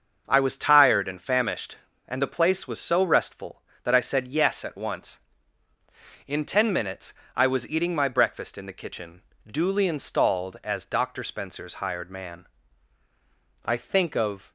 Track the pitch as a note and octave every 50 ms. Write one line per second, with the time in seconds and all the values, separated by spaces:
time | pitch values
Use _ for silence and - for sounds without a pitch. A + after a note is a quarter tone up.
0 | _ _ _ _ _ - B2 C#3 C3+ C3 - - - - D3+ D3 C#3+ C3 A2+ G2+
1 | F#2 F#2+ F#2 F2+ - - C3 B2+ A#2+ G#2+ F2+ - - - - - _ _ _ _
2 | _ - B2+ C3 C#3 C3+ - - E3+ F3+ F#3 F#3 - - A#2 - - - E3+ F#3
3 | F#3+ F3 D3+ B2 - - - - G2 F2 - _ _ _ _ _ _ B2 B2 B2+
4 | A#2+ - - C3+ B2+ B2+ C3 D#3 D3+ B2+ - - - G2 - F#2+ G#2+ G#2+ F#2+ F2
5 | - - - _ _ _ _ _ _ _ _ _ _ _ _ _ _ _ _ _
6 | - - - - _ - C#3 D#3 D3 - - G3+ A3+ A3+ F#3 C3 G#2+ F#2+ F#2+ -
7 | - - - - - _ _ - C3 C3 C3 B2+ A#2 - D3+ D#3+ E3+ F3 F3 D#3
8 | C#3+ C3+ B2 B2+ A#2+ G#2 - - F#2+ - - G2+ G2 F#2+ F#2+ - - G2 - -
9 | F2 E2+ E2+ F#2 _ _ _ _ _ A2 G#2+ D3 E3+ F#3 G3 F#3+ G3 F3+ D#3+ C#3+
10 | - - - D3+ C3 A2 G2 F2+ F2+ F#2+ - - - G#2+ G#2 G2 - _ - A#2
11 | B2+ - - - A#2+ - - G#2+ G2 F#2+ - - F2+ F2+ - - G2 F#2+ F2+ F2
12 | F2 F2 F#2+ F#2+ F#2 F2 E2+ F2 F#2+ _ _ _ _ _ _ _ _ _ _ _
13 | _ _ _ _ _ _ _ _ _ _ _ _ _ - A#2+ A#2 - _ - F#3+
14 | F3+ E3 - B2+ A2 G#2+ G2+ F#2+ - _